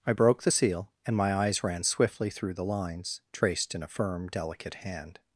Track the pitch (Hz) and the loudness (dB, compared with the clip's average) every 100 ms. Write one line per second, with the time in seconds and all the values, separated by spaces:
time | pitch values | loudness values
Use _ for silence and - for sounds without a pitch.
0 | - 110 117 120 - - 110 85 98 _ | 0 6 6 6 2 2 2 0 -6 _
1 | - 107 101 98 104 98 95 87 - - | -2 2 2 4 2 0 -2 -2 -2 2
2 | 117 - 104 - 98 90 92 101 90 85 | 0 2 -6 -4 -6 -4 -4 -2 -4 -6
3 | 90 - _ - 107 85 - 87 80 - | -10 -12 _ 0 0 0 -6 -6 -8 -2
4 | 101 87 90 95 80 80 - - 95 87 | -2 -2 -6 -4 -6 -6 -10 -10 -10 -10
5 | 78 - _ | -12 -18 _